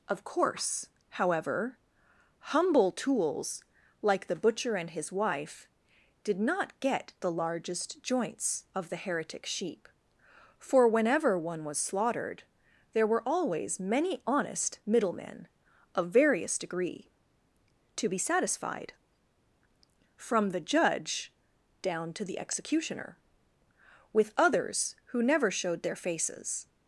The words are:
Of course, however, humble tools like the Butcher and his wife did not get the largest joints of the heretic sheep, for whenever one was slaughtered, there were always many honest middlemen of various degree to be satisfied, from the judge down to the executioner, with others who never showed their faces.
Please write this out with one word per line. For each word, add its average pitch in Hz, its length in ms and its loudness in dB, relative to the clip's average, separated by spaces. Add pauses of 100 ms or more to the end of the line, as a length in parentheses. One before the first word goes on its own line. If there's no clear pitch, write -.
Of - 160 -4
course, - 640 -2 (220)
however, 175 680 -2 (600)
humble 285 520 4
tools - 720 -2 (380)
like 196 260 2
the 180 80 -2
Butcher 226 400 0
and 170 160 -4
his 160 200 -6
wife 180 560 -4 (560)
did 196 160 -2
not 330 400 -2
get - 400 -2
the 180 120 -2
largest 170 720 -4
joints - 640 -2 (100)
of 175 140 -4
the 175 80 -6
heretic 165 480 -6
sheep, - 420 -8 (720)
for 247 280 6
whenever 226 500 4
one 160 260 -4
was 147 140 -4
slaughtered, 190 680 -2 (500)
there 220 140 2
were 220 200 0
always 254 520 0
many 254 480 0
honest 226 580 -2
middlemen 208 640 0 (480)
of 175 140 0
various 240 480 4
degree - 540 -6 (840)
to 220 140 -2
be 185 80 -2
satisfied, - 760 -2 (1200)
from 214 320 0
the 175 120 -2
judge 170 720 0 (480)
down 165 320 -4
to 208 120 -6
the - 140 -8
executioner, - 800 -4 (920)
with 214 260 4
others - 580 2 (160)
who 240 100 0
never 240 300 4
showed 175 320 -2
their 165 120 -2
faces. - 760 -6 (180)